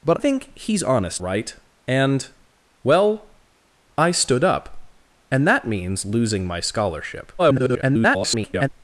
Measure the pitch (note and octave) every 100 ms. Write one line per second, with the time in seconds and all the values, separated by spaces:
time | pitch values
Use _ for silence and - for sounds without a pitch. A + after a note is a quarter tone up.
0 | D3+ E3+ D4 C4+ - - - G#3 - B2+
1 | F2+ - F2+ G2+ A#2 - _ _ - C3
2 | C3+ C#3 - _ _ _ _ _ A#2+ E3
3 | G#3 G#3+ - _ _ _ _ _ _ -
4 | E3 F3+ - B2 F3 - - - - _
5 | _ _ _ C3 D#3 C4+ A#2+ G#2 F2+ F#2+
6 | G2 A2+ A2+ G#2 F2+ F2 - A2+ G2+ D2+
7 | - - - - E3+ C3+ B2+ B2 C3 C3+
8 | G3+ C#4 - A#2 G2+ - C#3 -